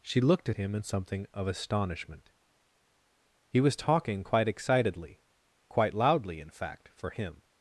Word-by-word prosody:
She 125 - +1
looked 155 +4 +4
at 110 - -2
him 100 0 -4
in 105 - -3
something 100 0 -5
of 95 -1 -5
astonishment. 90 -5 -4 1.2
He 125 - +4
was 140 0 +5
talking 135 -11 +1
quite 110 +3 +2
excitedly, 110 - 0 0.5
quite - - +2
loudly 85 -4 +3
in 80 +1 -14
fact, - - -10
for - - -9
him. - - -8
100 Hz, 150 wpm, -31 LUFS, 95-125 Hz, 1.2 s, was